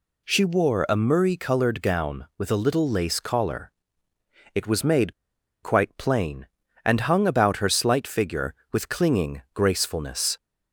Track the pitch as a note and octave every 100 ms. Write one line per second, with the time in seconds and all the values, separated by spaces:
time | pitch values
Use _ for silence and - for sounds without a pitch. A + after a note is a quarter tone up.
0 | _ _ - - G3 F3 D#3+ G#2 - G#2
1 | A2+ E3 F#3 F3+ - C3 B2 A2 G#2 F2
2 | D2+ C#2 C#2 - G2 G#2 A#2+ D#3+ D3+ G2+
3 | E2+ - - A#2+ G2 B1 - _ _ _
4 | _ _ _ _ - G2 G#2 G#2+ D3 D#3
5 | G2 _ _ _ _ _ - G#2+ G2+ -
6 | - B2+ E2 C2+ C#2 _ _ _ - A#2
7 | A#2 F3+ G3+ B2+ G#2 G2 G2 - A#2+ C3+
8 | - - F#2+ D2+ C2+ - _ A#2 - -
9 | F3 A2+ D2 C#2 - - G2+ F2+ - E2+
10 | C#2+ C2 - - _ _ _